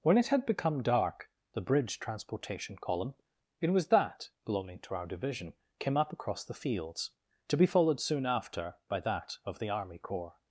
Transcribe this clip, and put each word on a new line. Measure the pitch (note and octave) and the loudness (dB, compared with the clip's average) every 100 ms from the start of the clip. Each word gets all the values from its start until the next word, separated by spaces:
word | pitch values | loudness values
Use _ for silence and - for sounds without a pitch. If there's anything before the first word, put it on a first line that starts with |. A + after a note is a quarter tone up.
When | D#3 A3 | 6 6
it | A#3 | 6
had | C#4 B3+ | 2 2
become | G#3 E3 D3 | 0 0 0
dark | A#2+ A#2+ F2+ - - _ _ | 2 4 2 -2 -20 _ _
the | - | -6
bridge | F#2 C#3+ A2+ - | 2 2 2 -6
transportation | - G#2+ - A2 - G2 - | -6 -8 -8 -8 -6 -8 -8
column, | G2 - F2 A#2 - _ _ _ _ | -8 -4 -2 -2 -8 _ _ _ _
it | E3 | 2
was | F#3+ E3 | 2 6
that | G#3 G#2+ - - _ - | 4 4 -6 -18 _ -2
belonging | G2+ F#2+ F2+ | -2 -2 -12
to | - | -6
our | F#2 | -6
division, | F2 F2+ C3 B2+ E2+ - _ _ | -4 -4 -4 -4 -10 -14 _ _
came | C#3 C#3 | 0 0
up | D3+ | 0
across | - - G2 | -4 -6 -6
the | - | -8
fields, | - C#3+ G#2 E2 - - _ _ _ - | -6 -2 -2 -4 -8 -10 _ _ _ -2
to | D3 | 4
be | F3+ | 6
followed | F#3 D#3+ C#3+ | 6 4 2
soon | - D3 | 0 -2
after | B2+ A#2+ - - E2+ - _ | 0 -2 -2 -6 -8 -10 _
by | G2 | -2
that | A2 G2 - - | 0 -2 -4 -10
of | - F2+ | -8 -6
the | G#2+ | -4
army | G#2 F#2+ F2 | -4 -6 -12
corps. | - F#2+ F2 _ _ | -8 -6 -8 _ _